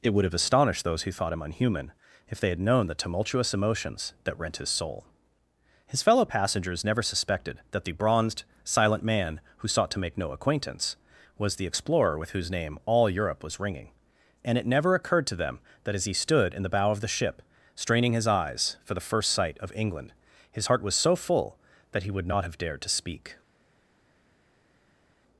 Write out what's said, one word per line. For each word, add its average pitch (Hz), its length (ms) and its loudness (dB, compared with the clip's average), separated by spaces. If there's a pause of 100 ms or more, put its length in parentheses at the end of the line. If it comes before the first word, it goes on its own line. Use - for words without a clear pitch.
It 110 140 2
would 101 80 6
have 87 100 2
astonished 127 500 4
those 82 200 -2
who 98 80 -2
thought 85 220 -4
him 80 100 -6
unhuman 80 480 -2 (360)
if - 120 -8
they 104 100 2
had 87 100 -2
known 110 280 4
the 80 80 -4
tumultuous 110 580 -2
emotions 104 600 -2 (100)
that 78 140 -4
rent 80 200 -8
his 71 120 -6
soul. 71 360 -4 (800)
His - 160 -4
fellow 233 240 6
passengers 92 600 -2
never 110 180 2
suspected - 560 -4 (120)
that 98 140 -4
the 90 60 -6
bronzed, 110 540 0 (180)
silent 107 400 4
man 95 380 0 (160)
who - 100 -6
sought 104 240 2
to - 80 -4
make 87 180 -4
no 82 140 -2
acquaintance, - 640 -2 (420)
was 104 200 0
the 95 100 -2
explorer 104 500 2
with 80 140 -6
whose 87 200 -4
name 80 340 -4
all 117 240 4
Europe 92 340 -2
was - 160 -10
ringing; 92 320 -6 (520)
and 120 140 2
it - 80 0
never 147 300 4
occurred 170 320 0
to - 80 -4
them 76 240 -4 (240)
that 101 120 -2
as 92 100 -2
he 101 80 -2
stood 120 400 2
in 98 100 -4
the 95 60 -2
bow 101 200 2
of 104 120 0
the 107 60 -4
ship, - 360 -2 (320)
straining 120 380 2
his 113 140 0
eyes 82 560 0
for - 100 -8
the 87 80 -4
first 110 300 0
sight 85 280 0
of 92 160 -8
England, 87 380 -4 (380)
his - 160 -4
heart 123 180 2
was 98 120 0
so 175 200 4
full 131 420 -2 (340)
that 95 120 -4
he 101 80 -6
would 95 160 -2
not 90 180 0
have 85 120 -10
dared 78 240 -6
to - 80 -8
speak. - 460 -6 (2000)